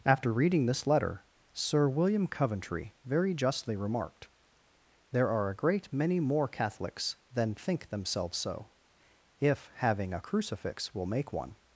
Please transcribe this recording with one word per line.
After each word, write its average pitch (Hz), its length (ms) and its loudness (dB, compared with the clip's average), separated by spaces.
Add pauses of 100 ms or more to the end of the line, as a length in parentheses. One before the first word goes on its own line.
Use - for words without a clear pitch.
After 131 300 4
reading 147 320 4
this - 220 0
letter - 380 2 (280)
Sir 147 340 2
William 180 380 2
Coventry 107 720 -2 (100)
very 170 300 0
justly 131 400 -2
remarked, 101 540 -4 (840)
"There 127 180 2
are 104 200 2
a 98 60 -4
great 180 380 0
many 165 260 0
more 143 280 2
Catholics - 720 -4 (140)
than 113 220 0
think - 360 -4
themselves 95 460 -4
so, - 340 -6 (720)
if 143 360 0
having 104 360 0
a 87 80 -4
crucifix - 760 -4
will 92 100 -2
make 120 260 -4
one." 67 240 -6 (200)